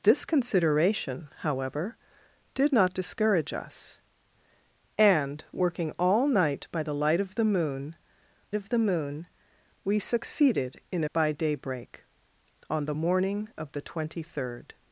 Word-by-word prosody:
This 220 Hz, +7 st, +6 dB
consideration, 170 Hz, -, +2 dB
however, 145 Hz, -, -2 dB, 0.6 s
did 280 Hz, +2 st, +3 dB
not 185 Hz, -6 st, +5 dB
discourage 185 Hz, -3 st, +1 dB
us; -, -, -7 dB, 1.0 s
and, 155 Hz, -9 st, +4 dB
working 170 Hz, -3 st, 0 dB
all 200 Hz, +9 st, +4 dB
night 180 Hz, -, +2 dB
by 165 Hz, -, -1 dB
the 150 Hz, -1 st, -3 dB
light 150 Hz, +4 st, +2 dB
of 195 Hz, -1 st, -3 dB
the 225 Hz, -1 st, +2 dB
moon 155 Hz, -7 st, -1 dB, 0.6 s
of 200 Hz, -1 st, -3 dB
the 240 Hz, -, +2 dB
moon, 165 Hz, -7 st, -1 dB, 0.6 s
we 205 Hz, +2 st, +2 dB
succeeded 235 Hz, -, +1 dB
in 170 Hz, -4 st, 0 dB
by 155 Hz, -2 st, +2 dB
daybreak 145 Hz, -5 st, -4 dB, 0.7 s
on 155 Hz, -1 st, -1 dB
the 150 Hz, -, -2 dB
morning 185 Hz, +6 st, 0 dB
of 155 Hz, -3 st, -8 dB
the 145 Hz, -, -4 dB
twenty 160 Hz, +2 st, -6 dB
third. 130 Hz, -7 st, -7 dB
170 Hz, 130 wpm, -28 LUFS, 150-205 Hz, 1.0 s, This